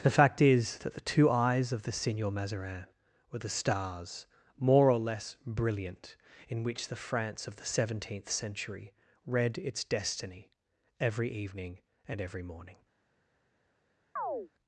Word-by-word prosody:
The 140 - +6
fact 145 0 +7
is, 125 -6 +6
that - - -7
the - - -11
two 150 0 +6
eyes 125 +1 +3
of 110 - -4
the 120 - -4
Signor 110 -4 -2
Mazarin 95 -2 -6 0.5
were - - -6
the - - -7
stars 90 -2 -3 0.3
more 135 +1 +8
or 120 -2 +5
less 110 -1 -5
brilliant 105 -6 -4 0.3
in 115 -1 -5
which 120 +1 -4
the 125 - -8
France 110 -2 -4
of 100 - -11
the - - -16
seventeenth 110 -3 -3
century 105 -2 -5 0.3
read 120 -2 +1
its - - -4
destiny 95 +1 -4 0.5
every 120 +1 0
evening 95 -3 -9 0.3
and 100 - -6
every 90 -1 -8
morning. 90 +1 -15
110 Hz, 140 wpm, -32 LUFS, 95-120 Hz, 0.5 s, more